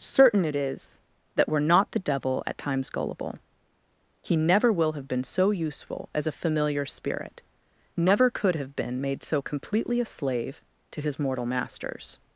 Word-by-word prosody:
Certain 230 -9 +6
it 150 -2 -2
is 140 -2 -4 0.4
that - - +4
were 155 -1 +1
not 170 +7 +5
the - - 0
devil 135 -6 -1
at - - -3
times 135 -2 -2
gullible, - - -4 0.9
he - - +1
never 185 +9 +5
will 160 -4 +2
have 140 -3 -8
been 125 -1 -1
so 185 +8 +2
useful 160 -7 -5
as 150 - 0
a 155 - +1
familiar 150 -2 0
spirit, - - -5 0.5
never 200 +9 +5
could 190 -6 +1
have 140 -2 -6
been 125 +1 -3
made 135 0 -2
so 145 -3 -1
completely 215 - -1
a 240 - +1
slave 135 - -4 0.3
to 150 - -7
his 150 -1 -3
mortal 130 -4 -1
masters. 125 0 -4
150 Hz, 170 wpm, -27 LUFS, 135-180 Hz, 0.9 s, Certain